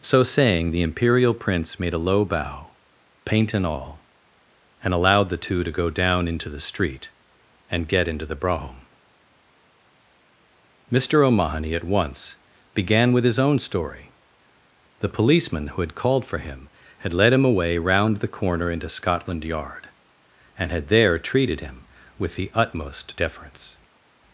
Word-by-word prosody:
So 130 -2 +5
saying 110 - +3
the 85 +2 0
imperial 120 +8 +3
prince 85 -6 -3
made 85 -1 -3
a 80 -1 -2
low 100 +3 +3
bow, 75 -6 -5 0.5
paint 110 0 +1
and 95 -4 0
all, 75 - -8 0.8
and 90 -2 0
allowed 95 +2 +5
the 90 - -3
two 90 +1 -3
to 85 - -5
go 85 +1 -2
down 90 +2 +1
into 85 -1 -6
the 75 - -11
street, 65 -1 -5 0.6
and 85 -2 -3
get 90 0 +2
into 80 -1 -5
the 80 - -7
brougham. 70 -6 -5 2.0
Mister 130 +4 +4
O'Mahony 80 - +1
at 85 - -3
once 85 -7 -2 0.4
began 110 +5 +4
with 125 -1 +3
his 120 -3 +3
own 140 +1 +4
story. - - -6 0.9
The 105 - -4
policeman 110 - +3
who 90 - -6
had 85 -3 -5
called 130 -1 0
for - - -6
him 70 -4 -13 0.3
had - - -6
led 100 +7 +6
him 130 +1 +5
away 90 -9 +2
round 100 +5 +3
the - - -4
corner 85 -3 -2
into 85 -2 -6
Scotland 85 -2 -3
Yard, 80 -3 -8 0.7
and - - -4
had 80 -4 -4
there 110 -5 +5
treated 130 +10 0
him 65 0 -15 0.3
with - - -5
the 95 - -5
utmost 85 -11 -3
deference. - - -7
90 Hz, 155 wpm, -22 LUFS, 80-110 Hz, 2.0 s, led